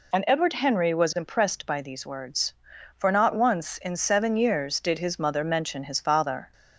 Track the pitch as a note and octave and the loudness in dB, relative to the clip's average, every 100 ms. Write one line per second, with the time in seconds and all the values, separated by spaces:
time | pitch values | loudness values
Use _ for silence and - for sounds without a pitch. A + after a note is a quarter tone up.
0 | _ - - C#4+ F4 - C4+ G#3 E3+ E3 | _ 0 2 4 2 2 0 2 2 2
1 | E3 E3+ D#3+ - G3 - - C#3+ C3+ C3 | 2 0 -4 0 0 -2 -6 -6 -6 -14
2 | C#3+ C3+ B2+ - - _ - - - _ | -10 -10 -8 -6 -6 _ -20 -20 -20 _
3 | F#3+ G3+ A3 G#3+ B3 F#3 - - F3+ F3 | 2 4 2 4 2 2 -4 -10 -8 -4
4 | - G#3 A3+ A3 A#3+ E3 C#3 - F3 E3 | 0 2 2 2 2 2 -2 -4 -2 -2
5 | F3 F3 D3+ D3 D#3+ E3 D#3+ C#3 C#3 C3+ | -2 -2 -2 0 0 -2 -2 -8 -6 -4
6 | - D3+ D3 C3 - _ _ | 2 2 2 -4 -10 _ _